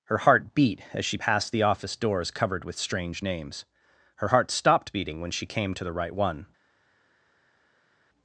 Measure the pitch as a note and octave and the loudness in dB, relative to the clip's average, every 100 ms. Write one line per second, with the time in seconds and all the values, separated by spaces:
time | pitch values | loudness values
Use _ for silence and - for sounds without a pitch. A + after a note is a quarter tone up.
0 | _ G#2+ - B2 C3+ - C3 - - G#2+ | _ 4 6 6 4 4 4 2 -8 -6
1 | - - - G#2 - A2 G#2 G2 G2+ - | -4 -2 0 0 0 2 2 2 -4 -4
2 | A2+ F#2+ E2 - A2 F#2 D#2+ - - G2+ | -2 -2 -4 -2 -2 -2 -8 -8 -6 -4
3 | F2 D#2+ F#2+ F2 C#2+ - - _ _ _ | -4 -6 -6 -6 -8 -14 -18 _ _ _
4 | _ - G2+ B2+ A2+ - E3 D#3+ - G2+ | _ -6 2 4 2 0 2 2 0 -6
5 | D#2 D#2 F2 - G2 - G2 F#2 F2+ E2+ | -6 -6 -6 -6 -6 -4 -4 -4 -6 -6
6 | E2+ F#2+ G2 D2+ - _ _ _ _ _ | -6 -2 -2 -2 -14 _ _ _ _ _
7 | _ _ _ _ _ _ _ _ _ _ | _ _ _ _ _ _ _ _ _ _
8 | _ _ | _ _